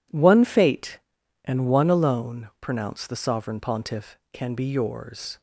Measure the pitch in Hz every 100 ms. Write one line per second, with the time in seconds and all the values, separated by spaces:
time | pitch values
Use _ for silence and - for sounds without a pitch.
0 | _ 151 165 220 240 - 170 - - -
1 | _ _ _ _ - 131 127 131 160 175
2 | 151 120 120 120 110 _ - 120 104 -
3 | - 120 - 113 113 110 - 110 - 110
4 | - _ _ - 123 120 131 139 110 117
5 | - - - -